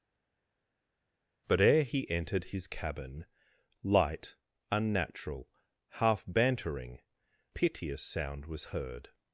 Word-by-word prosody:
But -, -, +4 dB
ere 155 Hz, -, +8 dB
he 135 Hz, 0 st, -2 dB
entered 85 Hz, +2 st, -1 dB
his 95 Hz, -1 st, -6 dB
cabin, 65 Hz, +5 st, -7 dB, 0.6 s
light, -, -, +2 dB, 0.4 s
unnatural, 95 Hz, -, -1 dB, 0.4 s
half 115 Hz, -3 st, +2 dB
bantering, 85 Hz, -, +1 dB, 0.5 s
piteous 70 Hz, -1 st, -1 dB
sound 70 Hz, 0 st, -4 dB
was 80 Hz, -1 st, -7 dB
heard. 60 Hz, -1 st, -7 dB
85 Hz, 90 wpm, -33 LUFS, 70-110 Hz, 0.6 s, ere